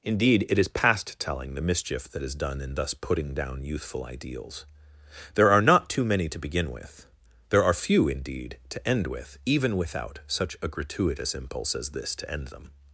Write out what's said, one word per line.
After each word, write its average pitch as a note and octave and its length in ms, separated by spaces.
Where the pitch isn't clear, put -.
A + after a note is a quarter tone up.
Indeed A2+ 460
it G2 80
is G2 100
past - 520
telling C2 340
the C#2 80
mischief D#2+ 480
that - 140
is C2+ 100
done C#2+ 260
in C2+ 140
thus C#2+ 220
putting D2 400
down C2+ 280
youthful C#2 400
ideals. B1 640
There G#2 160
are G2+ 100
not D#3 280
too C3+ 140
many G2 260
to - 100
begin D2 320
with. - 340
There G2+ 140
are F2+ 100
few F#3+ 340
indeed C2 500
to - 180
end A#2 180
with B1 400
even B2+ 320
without D#2 480
such - 360
a - 60
gratuitous D2+ 680
impulse B1+ 400
as B1 160
this C2 240
to - 160
end D2+ 160
them." - 260